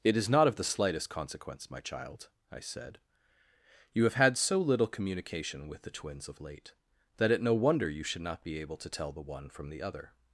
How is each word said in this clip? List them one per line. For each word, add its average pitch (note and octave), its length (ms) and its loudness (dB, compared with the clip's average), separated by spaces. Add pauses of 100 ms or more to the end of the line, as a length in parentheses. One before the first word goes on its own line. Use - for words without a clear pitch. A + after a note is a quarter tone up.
"It A2 140 6
is G#2+ 120 0
not D3 180 8
of A#2 80 2
the - 80 -4
slightest F#2 460 0
consequence, - 600 -10
my C2 100 -10
child," - 500 -10 (220)
I - 80 -12
said. A2+ 400 -12 (920)
"You A2+ 120 4
have A2+ 100 4
had C3 220 6
so - 220 2
little B2+ 280 4
communication F2 800 -6
with E2 160 -12
the E2+ 80 -10
twins C#2+ 360 -12
of C#2+ 140 -14
late, D2 320 -14 (440)
that A2+ 140 4
it A#2 100 4
no A#2+ 120 4
wonder A#2+ 360 4
you D2+ 140 -6
should E2+ 200 -6
not E2+ 200 -6
be D#2 160 -6
able D#2 180 -8
to - 120 -12
tell D2 240 -6
the D2 80 -10
one C#2+ 300 -10
from C#2+ 180 -10
the D2+ 140 -10
other." D#2 320 -10 (200)